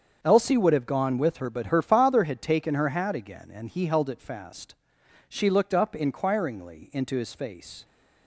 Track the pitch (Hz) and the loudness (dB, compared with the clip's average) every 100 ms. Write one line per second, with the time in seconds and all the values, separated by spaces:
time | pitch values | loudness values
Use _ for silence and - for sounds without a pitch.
0 | _ _ 160 226 - 254 185 147 120 135 | _ _ 6 6 6 4 4 4 0 -2
1 | 135 127 156 - 127 117 101 165 - 220 | 0 0 0 -2 -8 -6 0 0 4 4
2 | 269 247 156 127 - 160 156 143 147 156 | 4 2 0 -4 -2 -2 0 -2 -2 -2
3 | 196 165 101 87 87 98 113 180 175 160 | -4 -6 -10 -18 -16 -14 -10 -6 0 0
4 | 135 123 - 113 87 - - _ _ _ | 0 -6 -10 -12 -12 -18 -20 _ _ _
5 | _ _ _ - 202 190 190 180 208 156 | _ _ _ -2 2 2 2 0 0 -2
6 | 143 - 185 214 160 107 87 80 - 139 | -4 -2 -2 0 -2 -6 -14 -18 -10 -6
7 | 131 131 113 - 131 87 - - - _ | -4 -4 -6 -8 -12 -12 -18 -20 -20 _
8 | _ _ | _ _